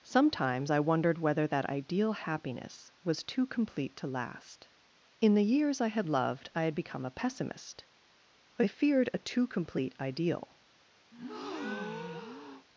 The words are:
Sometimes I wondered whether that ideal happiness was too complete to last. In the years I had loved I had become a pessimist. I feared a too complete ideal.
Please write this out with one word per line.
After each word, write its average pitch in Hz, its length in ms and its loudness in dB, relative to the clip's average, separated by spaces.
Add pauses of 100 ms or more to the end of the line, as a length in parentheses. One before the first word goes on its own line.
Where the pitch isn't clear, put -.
Sometimes 143 680 2
I 147 100 4
wondered 165 380 4
whether 151 300 2
that 143 220 0
ideal 175 440 -2
happiness - 800 -8 (120)
was 165 200 0
too - 220 0
complete 214 520 -4
to 165 100 -6
last. - 640 -8 (500)
In 214 140 8
the 208 100 6
years 277 380 2
I 226 60 2
had 214 200 0
loved 127 480 0
I 165 80 0
had 160 120 0
become 135 300 -6
a 127 60 -6
pessimist. - 720 -6 (720)
I 240 100 4
feared 269 460 4
a - 40 -2
too - 300 0
complete 160 520 -4
ideal. 139 600 -2 (2250)